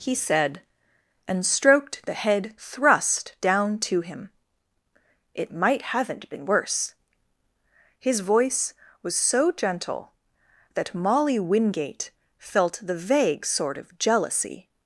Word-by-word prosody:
he 260 -2 -2
said, 155 - 0 0.6
and 185 0 -2
stroked 275 +5 +4
the - - -5
head 210 0 -1
thrust 290 +3 +2
down 205 +3 +1
to 185 -4 -1
him. 195 +4 -14 1.0
"It - - -7
might - - +1
haven't - - -4
been - - -13
worse." - - 0 1.0
His 255 -5 0
voice 235 +6 +2 0.3
was 175 0 -3
so 250 - +4
gentle 190 - -5 0.6
that - - -5
Molly 245 +8 +1
Wingate 200 - -1 0.3
felt 180 -2 0
the 180 -3 -5
vague 225 - +1
sort 140 0 -1
of 180 - -17
jealousy. 225 0 0
205 Hz, 115 wpm, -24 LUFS, 180-255 Hz, 1.0 s, stroked